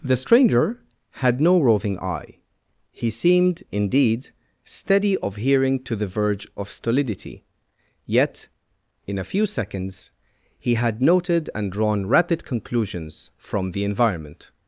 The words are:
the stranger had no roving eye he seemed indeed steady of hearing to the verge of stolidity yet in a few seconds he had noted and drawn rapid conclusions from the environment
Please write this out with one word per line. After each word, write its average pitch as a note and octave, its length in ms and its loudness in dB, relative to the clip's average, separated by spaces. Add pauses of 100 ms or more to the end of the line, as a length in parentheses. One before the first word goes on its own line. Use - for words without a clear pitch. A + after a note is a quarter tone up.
the B2+ 120 2
stranger G3 640 4 (320)
had B2+ 280 0
no F3 220 4
roving G#2 380 2
eye F2 380 -8 (540)
he - 180 -2
seemed F3+ 600 2
indeed A2+ 580 0 (340)
steady G3 540 0
of G#2 180 -4
hearing C3+ 480 2
to - 140 -4
the G2+ 100 -2
verge G#2 480 -2
of - 160 -8
stolidity A#2+ 720 -4 (600)
yet A2+ 420 0 (600)
in G2+ 120 -2
a F#2 60 -4
few G#3 200 0
seconds F#2+ 680 -6 (480)
he A#2+ 160 0
had A2+ 260 -2
noted E3+ 540 2
and G#2 160 -2
drawn G#2 360 0
rapid C3 380 0
conclusions G#2+ 920 -4
from F#2+ 360 -4
the G2 100 -2
environment G2 680 -2 (160)